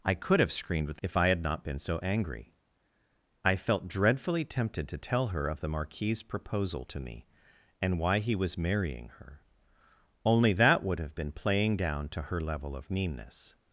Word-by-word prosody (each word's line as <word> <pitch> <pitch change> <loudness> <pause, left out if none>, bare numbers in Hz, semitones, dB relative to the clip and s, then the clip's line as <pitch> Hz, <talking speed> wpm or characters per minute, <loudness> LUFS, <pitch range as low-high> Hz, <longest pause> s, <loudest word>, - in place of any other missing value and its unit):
I - - +2
could - - +3
have - - +5
screamed 80 -3 -1
with 75 0 -9
if 95 -3 -5
I 90 0 +6
had 90 -2 +4
not 80 -1 -3
been 70 -3 -5
so 80 +2 -2
angry; 95 -2 -3 0.9
I 95 0 +5
felt 95 -1 -1
dreadfully 125 - +2
tempted 110 - -3
to - - -7
tell 125 0 0
her 75 -7 -2
of 80 - -5
the 75 - -4
Marquis's 80 +9 -3
proposal 100 - -4
to 70 - -8
me, - - -12 0.6
and 95 -2 +1
why 90 +5 +3
he 115 +2 0
was 95 -3 0
marrying 85 -9 -2
her 75 - -20 0.8
only 115 -1 +6
that - - +7
would 90 -3 -2
have 75 -2 -7
been 75 -2 -6
playing 105 +4 +2
down 75 -6 -2
to 80 - -6
her 85 +4 -4
level 75 -3 -5
of 70 +4 -13
meanness. 95 -9 -5
90 Hz, 190 wpm, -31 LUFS, 75-105 Hz, 0.9 s, that